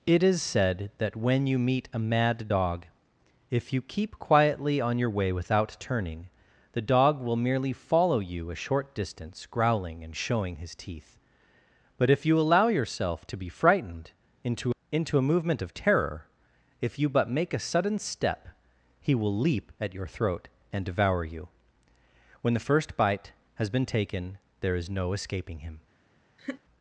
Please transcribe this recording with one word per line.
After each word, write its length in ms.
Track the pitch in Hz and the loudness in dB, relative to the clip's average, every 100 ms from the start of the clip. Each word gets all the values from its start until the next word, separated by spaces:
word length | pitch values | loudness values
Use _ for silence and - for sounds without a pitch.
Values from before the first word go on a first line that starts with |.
| - | 4
It 160 | 170 | 4
is 180 | 185 175 | 4 2
said 480 | - 110 95 92 101 - | 0 2 2 0 -6 -4
that 180 | 107 | -4
when 300 | 110 120 131 | 0 2 2
you 140 | 135 131 | 2 2
meet 280 | 123 131 - | 2 0 -4
a 60 | 117 | -4
mad 500 | 110 113 117 113 107 | 0 2 2 0 0
dog 380 | 98 90 87 - _ _ _ _ _ _ | 0 0 -2 -10 _ _ _ _ _ _
if 220 | 120 - | -4 -2
you 80 | 131 | -4
keep 360 | - - 214 - | -4 -4 -6 -8
quietly 640 | - 147 151 139 143 143 | 4 4 4 0 -2 0
on 180 | 120 120 | 0 0
your 120 | 120 | 0
way 220 | 101 95 | 0 0
without 420 | 92 - 107 107 - | -2 2 2 2 -6
turning, 460 | - 123 90 80 90 _ _ _ _ | -6 -4 -4 -8 -14 _ _ _ _
the 80 | 120 | -8
dog 400 | 107 127 139 147 | 2 4 4 2
will 140 | 120 | -2
merely 380 | 117 123 131 135 | 0 0 0 -2
follow 480 | 120 - 165 180 127 | -6 0 2 4 2
you 280 | 90 87 82 | -2 -6 -6
a 60 | |
short 400 | 85 - 139 135 | -8 -2 -2 -2
distance 500 | - 98 - 80 - - | -8 -8 -8 -14 -14 -8
growling 560 | 120 113 110 87 82 | 0 2 2 -2 -10
and 100 | 80 | -12
showing 420 | 80 - 117 92 78 | -10 -2 -2 -2 -6
his 180 | 85 - | -12 -12
teeth; 420 | - 80 - _ _ _ _ _ _ _ _ _ | -12 -12 -14 _ _ _ _ _ _ _ _ _
but 120 | 123 | 2
if 160 | 139 | 4
you 140 | 156 160 | 4 2
allow 300 | 156 170 226 | 6 4 4
yourself 580 | 180 113 - 92 82 - | 2 -2 -2 -2 -4 -8
to 100 | 101 | -10
be 120 | 90 | -10
frightened 640 | - 165 196 98 82 80 _ _ _ | 2 4 4 -2 -12 -16 _ _ _
into 280 | 123 117 123 - _ | -6 -2 -2 -4 _
into 260 | 151 160 143 | -4 0 0
a 100 | 131 | 2
movement 320 | 175 165 127 | 0 0 -4
of 140 | 90 | -4
terror, 540 | - - 175 73 78 - _ _ _ _ _ | -2 2 2 0 -6 -14 _ _ _ _ _
if 160 | 120 - | -6 -2
you 120 | 147 | 0
but 200 | 135 110 | 2 0
make 240 | 131 175 | -2 -2
a 60 | 123 | -4
sudden 400 | - 170 196 208 | -2 -2 0 -4
step, 480 | - - 107 82 - - _ _ _ _ | -8 -4 -2 -2 -12 -20 _ _ _ _
he 140 | - | 0
will 220 | 127 107 101 | 2 2 0
leap 360 | 156 113 - - | 0 0 -4 -8
at 140 | 104 | -8
your 120 | 92 90 | -6 -10
throat 400 | - 107 85 - _ _ | -2 -2 -2 -8 _ _
and 140 | 101 | -6
devour 400 | 92 90 98 90 | -4 2 2 2
you; 240 | 80 80 82 _ _ _ _ _ _ _ _ - | -2 -8 -14 _ _ _ _ _ _ _ _ -4
when 120 | 123 | 0
the 100 | 117 | 0
first 320 | - 151 - | 2 0 0
bite 380 | - 104 101 - _ _ | 0 2 2 -6 _ _
has 140 | - 107 | -4 -2
been 160 | 123 | 0
taken 520 | 127 117 104 95 90 95 _ _ | 0 0 -2 -4 -8 -12 _ _
there 160 | 95 90 | -2 -2
is 120 | 85 | -2
no 240 | 98 90 | -2 -2
escaping 460 | 98 - 95 - 80 | -4 -4 -8 -8 -12
him. 220 | 80 78 _ _ _ _ _ _ - 254 _ _ | -12 -14 _ _ _ _ _ _ -12 -12 _ _